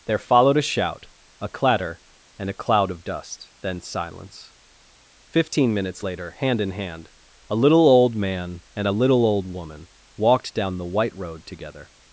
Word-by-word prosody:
There 110 - 0
followed 125 +5 +5
a 150 - +3
shout, - - -3 0.3
a - - -7
clatter, - - 0 0.4
and 95 -1 -7
a 100 - -6
cloud 105 -5 +1
of 85 -1 -12
dust - - -10
then 90 -3 -6
silence. 85 -1 -10 0.7
Fifteen 155 -7 +1
minutes 95 -2 -5
later, 90 -3 -7
hand 130 -5 -1
in 100 -2 -2
hand, 90 -5 -10 0.4
a 105 - -2
little 155 +7 +6
old 125 -2 +7
man 90 -4 -5 0.2
and 100 0 -2
a 100 - +1
little 125 +2 +3
old 100 -3 +1
woman 85 -3 -13 0.3
walked 125 0 +2
down 95 -4 -3
the 90 - -8
white 105 +4 -2
road 85 -4 -11
together. - - -15
100 Hz, 170 wpm, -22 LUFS, 90-120 Hz, 0.7 s, old